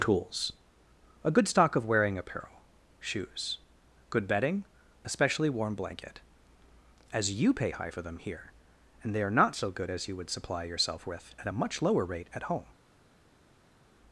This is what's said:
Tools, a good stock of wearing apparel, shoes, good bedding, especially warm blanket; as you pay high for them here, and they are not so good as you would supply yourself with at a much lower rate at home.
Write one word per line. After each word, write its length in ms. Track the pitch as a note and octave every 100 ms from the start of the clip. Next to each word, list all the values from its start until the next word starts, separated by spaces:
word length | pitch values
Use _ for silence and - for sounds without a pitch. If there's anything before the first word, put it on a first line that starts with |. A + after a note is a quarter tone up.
Tools, 500 | - F#2+ - - - - - _ - - - -
a 60 | D#3+
good 180 | D#3 G3+
stock 280 | - E3
of 100 | C#3
wearing 320 | A2+ A2 G#2 F#2+
apparel, 460 | - - - - - - - -
shoes, 600 | - G#2+ F2+ - - - - - - - -
good 180 | A#2+ G2
bedding, 380 | G#2 C3+ G3+ - - - -
especially 420 | - - C#3 - D#3
warm 280 | A#2+ G#2+
blanket; 460 | G2 F2+ F2+ - - - - - - - - - - -
as 160 | A#2 G2
you 240 | G2+ G#3
pay 160 | - G#2
high 220 | - F2
for 120 | F2+
them 160 | F2 E2+
here, 360 | - E2 - - - - - -
and 100 | A2+
they 80 | G#2+
are 80 | G2+
not 280 | A#2 A#2 -
so 140 | G#2
good 200 | F#2 F#2
as 160 | F2+ -
you 80 |
would 160 | F#2 F2
supply 320 | - - F2
yourself 420 | E2+ E2+ - D#2+
with 300 | - E2+ - -
at 80 | G2+
a 40 |
much 300 | G2 A3 -
lower 240 | D#3+ G3
rate 240 | F2+ F2 F2
at 80 | B2
home. 240 | - E3+ - - _ _ _ _ _ _ _ _ _ _ _ _ -